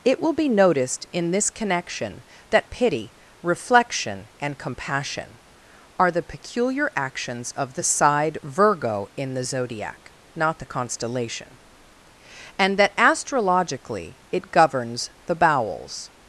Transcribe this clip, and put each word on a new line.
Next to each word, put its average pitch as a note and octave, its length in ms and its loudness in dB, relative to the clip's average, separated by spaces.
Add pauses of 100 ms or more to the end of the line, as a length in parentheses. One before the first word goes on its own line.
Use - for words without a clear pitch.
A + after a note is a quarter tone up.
It C4 160 4
will D#4+ 140 0
be D4+ 160 0
noticed F#3 640 4
in E3+ 200 -2
this G3 180 0
connection F3 720 -4 (260)
that - 220 2
pity, D3 420 -2 (300)
reflection, E3+ 840 0 (100)
and C#3+ 180 -6
compassion, B2 840 -6 (580)
are F3+ 120 4
the E3 120 -2
peculiar C4 760 -4
actions C3 560 -6
of C3 220 -6
the E3 100 -6
side D3+ 580 2
Virgo C#3 680 0 (100)
in C3 160 -6
the B2+ 100 -4
Zodiac B2 720 -8 (240)
(not D#3+ 240 0
the C3 60 -12
constellation), A#2+ 920 -6 (1000)
and G3 180 2
that G3+ 200 4
astrologically F3+ 1200 0 (120)
it - 180 -4
governs B2 600 2 (160)
the F3 80 0
bowels. A2+ 760 0 (180)